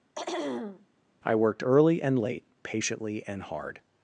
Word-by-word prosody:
I 115 - +3
worked 110 -2 +2
early 150 +6 +6
and 135 -2 +2
late, 110 -5 -2 0.2
patiently 110 0 -3
and 100 -1 -7
hard. - - -9
110 Hz, 120 wpm, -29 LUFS, 105-130 Hz, 0.2 s, early